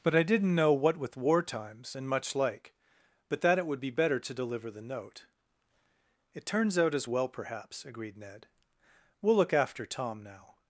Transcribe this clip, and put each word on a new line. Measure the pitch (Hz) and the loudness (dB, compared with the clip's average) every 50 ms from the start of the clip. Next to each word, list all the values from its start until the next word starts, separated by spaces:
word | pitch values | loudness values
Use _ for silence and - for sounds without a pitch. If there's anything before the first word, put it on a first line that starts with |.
| _ | _
But | 170 156 | 4 4
I | 165 165 | 4 4
didn't | 165 226 214 196 185 175 | 4 2 2 2 2 4
know | 165 156 151 147 | 4 6 4 4
what | 139 135 160 165 | 6 4 2 2
with | 170 135 - - | 0 -6 -8 -8
war | 131 131 143 160 170 170 | -2 2 2 2 2 2
times | - - 113 107 107 107 113 127 - - | -2 -8 -8 -8 -10 -16 -16 -16 -12 -10
and | 135 131 | -10 -4
much | 135 131 131 - - - | -2 -2 -2 -2 -4 -2
like | 135 135 123 101 - - - _ _ _ _ _ _ _ _ _ _ _ _ | 0 0 0 -2 -6 -18 -20 _ _ _ _ _ _ _ _ _ _ _ _
but | 147 139 | -4 0
that | - 175 180 | 2 2 2
it | 185 180 | 2 0
would | 156 143 127 | -4 -6 -4
be | 131 135 | -6 -4
better | 120 156 160 160 139 120 | 0 0 2 2 0 -2
to | - - 127 | -2 -6 -6
deliver | 123 127 117 120 113 107 113 | -6 -4 -4 -6 -6 -8 -10
the | 101 104 | -12 -12
note." | 110 120 131 120 98 - _ - - _ _ _ _ _ _ _ _ _ _ _ _ _ _ _ _ _ _ _ _ _ _ | -12 -10 -10 -10 -12 -12 _ -20 -20 _ _ _ _ _ _ _ _ _ _ _ _ _ _ _ _ _ _ _ _ _ _
"It | 156 _ | -14 _
turns | - - 220 226 214 180 | -4 -2 0 0 2 2
out | 180 165 160 147 | 2 2 2 2
as | 139 - | -2 -2
well, | 120 117 127 131 | -2 -2 -2 -2
perhaps," | 123 - - 104 - 117 107 98 _ - - - | -2 -4 -10 -10 -8 -10 -12 -12 _ -16 -16 -16
agreed | 143 117 113 110 107 98 | -14 -12 -12 -12 -12 -12
Ned. | 104 104 98 98 110 110 _ _ _ _ _ _ _ _ _ _ _ _ _ _ _ | -16 -18 -18 -18 -20 -20 _ _ _ _ _ _ _ _ _ _ _ _ _ _ _
"We'll | - 208 226 | 2 4 6
look | 208 175 - 160 | 6 6 6 6
after | 147 135 - - - 113 | 4 4 2 -2 -10 -10
Tom | - - - 131 120 110 107 | -8 -6 -6 -6 -6 -6 -10
now." | 104 101 98 98 - - _ _ _ | -14 -16 -18 -20 -20 -20 _ _ _